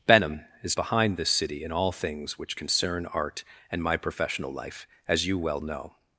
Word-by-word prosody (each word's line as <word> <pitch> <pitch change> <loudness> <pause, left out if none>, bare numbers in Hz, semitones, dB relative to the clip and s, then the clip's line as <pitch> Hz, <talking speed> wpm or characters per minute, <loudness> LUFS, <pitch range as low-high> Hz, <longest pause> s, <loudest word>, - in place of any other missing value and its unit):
Benham 80 -10 +8 0.2
is - - +2
behind 110 -5 +2
this - - +1
city 75 - +2
in 80 - -7
all 95 +2 +1
things 75 -5 -5
which - - -6
concern 90 -1 +1
art - - -4 0.3
and 85 - -2
my 85 0 +2
professional 65 -4 -3
life, 70 - -10 0.2
as 80 0 +3
you 95 0 0
well 80 -4 -2
know." 75 -2 -8
85 Hz, 185 wpm, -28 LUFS, 75-95 Hz, 0.3 s, Benham